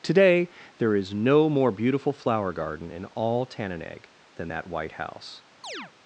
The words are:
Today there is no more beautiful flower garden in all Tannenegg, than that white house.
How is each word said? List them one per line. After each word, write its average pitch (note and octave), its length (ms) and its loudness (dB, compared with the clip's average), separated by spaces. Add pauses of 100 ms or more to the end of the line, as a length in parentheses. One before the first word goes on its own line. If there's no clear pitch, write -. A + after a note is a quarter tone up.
Today F3 480 4 (300)
there A2 160 4
is G2 180 0
no C3+ 340 4
more C3+ 240 4
beautiful B2+ 400 0
flower A2 420 -2
garden D#2+ 360 -6
in E2+ 160 -12
all A#2+ 400 -2
Tannenegg, F2+ 640 -10 (260)
than E2+ 140 -8
that E2 220 -8
white D#2+ 240 -6
house. - 500 -14 (640)